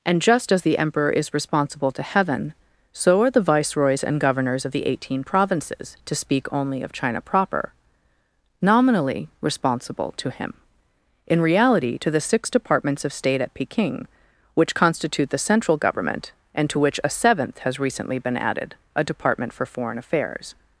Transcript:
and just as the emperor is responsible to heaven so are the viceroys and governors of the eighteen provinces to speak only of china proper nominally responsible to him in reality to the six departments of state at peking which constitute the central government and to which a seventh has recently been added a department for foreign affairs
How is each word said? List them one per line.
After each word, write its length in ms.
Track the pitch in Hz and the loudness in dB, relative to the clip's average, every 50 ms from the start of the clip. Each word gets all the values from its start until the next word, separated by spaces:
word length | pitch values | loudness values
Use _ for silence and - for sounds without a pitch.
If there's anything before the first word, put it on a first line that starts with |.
| _ | _
and 160 | 170 175 170 | 2 0 4
just 300 | - 220 233 247 - - | 4 4 4 4 4 2
as 120 | 196 180 - | 0 2 4
the 140 | 156 156 | 0 0
emperor 340 | - 156 156 - 151 147 147 | 2 0 -2 0 0 0 2
is 220 | - 143 151 - - | 0 0 -2 -2 -4
responsible 580 | 143 - _ - 151 143 143 - 147 143 135 | -4 -2 _ 0 0 0 0 -4 -4 -4 -4
to 100 | - - | -4 -4
heaven 520 | 143 - - 202 190 170 135 - - 147 - _ _ _ _ _ _ _ | -10 0 0 0 2 2 -2 -4 -4 -8 -10 _ _ _ _ _ _ _
so 300 | _ - - 180 180 196 | _ 2 4 4 6 6
are 100 | 226 269 | 4 4
the 120 | 254 254 185 | 4 4 4
viceroys 600 | 160 151 151 147 - - 147 139 135 135 135 - | 4 2 2 2 0 0 2 2 2 2 2 0
and 180 | - 147 147 | -2 -2 2
governors 440 | 143 135 131 135 131 127 127 131 - | 2 2 2 2 0 -2 -2 -2 -4
of 60 | 135 | -4
the 140 | 135 143 - | -4 -2 -2
eighteen 380 | - 131 - - - 135 135 139 | -2 -2 -4 -6 -6 -6 -6 -4
provinces 720 | - - 190 196 196 190 156 - - - - - - - _ _ | 0 2 2 2 2 0 -4 -4 -6 -12 -12 -12 -16 -16 _ _
to 100 | - 156 | -8 -6
speak 360 | - - _ 139 135 - - | -6 -2 _ -2 -2 -2 -4
only 300 | - 139 139 139 135 131 | -4 -4 -4 -4 -4 -6
of 100 | 131 - | -8 -10
china 300 | - - - 123 117 90 | -8 -4 -4 -2 -2 -4
proper 520 | - - - 190 190 _ - 71 - - _ _ _ _ _ _ _ _ _ _ _ _ _ _ _ _ _ _ | -6 0 0 0 0 _ -4 -6 -6 -6 _ _ _ _ _ _ _ _ _ _ _ _ _ _ _ _ _ _
nominally 680 | 180 190 214 240 254 262 233 185 139 135 - - 156 156 _ _ | 2 4 4 6 6 4 4 2 2 0 -4 -6 -8 -12 _ _
responsible 760 | - 156 - - - 135 120 123 - - - - - - - | -4 -4 -4 0 -2 -2 -2 -2 -6 -10 -8 -6 -8 -8 -8
to 120 | - - 135 | -8 -8 -8
him 260 | - - - - - _ _ _ _ _ _ _ _ _ _ _ _ _ _ | -8 -8 -10 -10 -10 _ _ _ _ _ _ _ _ _ _ _ _ _ _
in 140 | - 170 170 | 0 0 2
reality 580 | 165 160 170 196 233 262 240 180 131 120 - - | 4 4 4 4 4 4 4 2 2 -2 -4 -2
to 120 | - 170 | -4 0
the 100 | 151 156 | 0 0
six 280 | - - - 220 - - | 0 0 -2 -2 -2 0
departments 560 | - 247 _ - 156 135 - 147 139 - - | -2 -2 _ 2 0 2 2 -2 -4 -2 -4
of 80 | 143 - | -8 -8
state 260 | - - 135 135 131 | -2 -2 -2 0 0
at 140 | 131 - _ | -2 -6 _
peking 540 | - 135 _ - - 208 143 - - - _ _ _ _ _ _ _ _ _ _ | -10 -10 _ -2 -2 -2 -2 -4 -8 -12 _ _ _ _ _ _ _ _ _ _
which 200 | - 165 - - | 2 2 2 4
constitute 540 | - 180 165 165 - - 151 - - 147 - | 2 4 4 4 0 -6 -4 -2 -2 -2 -2
the 80 | - | -2
central 400 | 139 - - 214 226 - - 160 | -4 0 2 2 2 4 2 0
government 560 | 151 - 101 - - 90 73 - - - - _ _ _ _ - | 2 2 0 0 0 -4 -4 -6 -6 -10 -14 _ _ _ _ -4
and 160 | - 151 147 | -4 -2 -2
to 100 | - 147 | 0 0
which 200 | 143 143 - - - | 0 0 0 -2 -4
a 60 | - | -4
seventh 500 | - - - 233 233 165 127 - - - | -2 2 2 2 4 2 -2 -6 -6 -6
has 200 | - 131 127 135 | -6 -6 -4 -2
recently 400 | 139 131 - - - - 131 127 | -4 -4 -4 -6 -8 -6 -6 -4
been 160 | - 123 123 | -4 -4 -4
added 400 | 120 110 113 - - - - - _ _ _ _ | -2 -2 -2 -2 -4 -8 -10 -14 _ _ _ _
a 120 | 147 151 | -4 -4
department 480 | - 156 _ - 135 117 - 127 120 - | -4 -6 _ -2 -2 0 0 -4 -10 -6
for 120 | - 131 | -8 -10
foreign 320 | - - 123 123 117 110 | -8 -6 -8 -8 -6 -8
affairs 580 | 117 - _ - 151 120 - - - - - - _ _ _ _ _ | -10 -6 _ -2 -2 -2 -4 -8 -12 -14 -16 -20 _ _ _ _ _